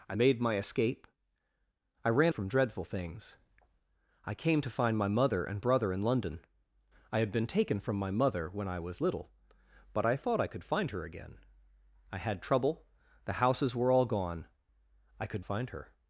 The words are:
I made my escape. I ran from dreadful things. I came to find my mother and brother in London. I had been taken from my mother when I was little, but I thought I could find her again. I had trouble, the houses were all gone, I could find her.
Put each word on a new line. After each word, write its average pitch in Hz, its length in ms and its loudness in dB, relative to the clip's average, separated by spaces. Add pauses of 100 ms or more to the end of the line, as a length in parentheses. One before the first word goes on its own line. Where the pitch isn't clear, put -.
I 98 60 -6
made 120 280 4
my 113 160 0
escape. 113 500 -2 (960)
I 117 60 2
ran 156 240 4
from 113 200 -2
dreadful 113 360 0
things. 90 540 -8 (840)
I 107 100 -6
came 156 280 2
to 123 80 -6
find 113 280 2
my 101 100 2
mother 110 360 2
and 101 160 -4
brother 120 320 2
in 92 100 -2
London. 101 420 0 (680)
I 110 80 0
had 107 120 0
been 117 140 0
taken 120 340 0
from 107 160 -2
my 98 140 0
mother 95 400 0
when 98 180 -6
I 90 120 -4
was 87 200 -8
little, 143 280 -2 (680)
but 107 120 2
I 120 100 4
thought 233 240 -2
I 98 80 0
could - 160 -10
find 170 260 -2
her 92 140 -6
again. - 360 -14 (720)
I 95 60 -8
had 101 240 -4
trouble, 135 440 0 (380)
the 104 100 -4
houses 127 400 2
were 127 180 2
all 127 140 6
gone, 87 420 -4 (680)
I 110 80 -4
could 95 200 -8
find 110 260 -4
her. - 260 -14 (140)